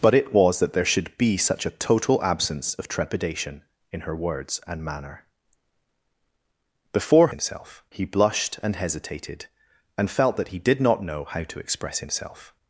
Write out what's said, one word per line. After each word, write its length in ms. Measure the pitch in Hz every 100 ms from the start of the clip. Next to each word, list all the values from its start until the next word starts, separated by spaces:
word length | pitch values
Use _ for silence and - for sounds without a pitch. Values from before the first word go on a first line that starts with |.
But 140 | 113
it 180 | 131 -
was 260 | 104 90 90
that 140 | 85
there 120 | -
should 300 | 87 98 85 -
be 200 | 117 95
such 280 | - -
a 120 | - -
total 440 | - - - 131
absence 500 | 92 85 - 73 -
of 140 | - -
trepidation 760 | - 80 87 85 78 - 71 _ _ _
in 80 | 87
her 140 | 80
words 440 | 80 85 71 67 - -
and 160 | 82
manner. 420 | 78 73 69 - _ _ _ _ _ _ _ _ _ _ _ _ _ _ _ _ _
Before 380 | 101 - 156 170
himself 560 | - - - - - _
he 120 | -
blushed 540 | 92 98 107 - - -
and 140 | 107 98
hesitated 720 | 87 76 - 76 - 76 - _ _ _ _ -
and 100 | 101
felt 280 | - 131 -
that 120 | 95
he 100 | 92
did 200 | 123 131
not 220 | 127 107
know 220 | 90 76
how 180 | 71 85
to 160 | 82 -
express 400 | - - 76 -
himself. 560 | 73 - - - - _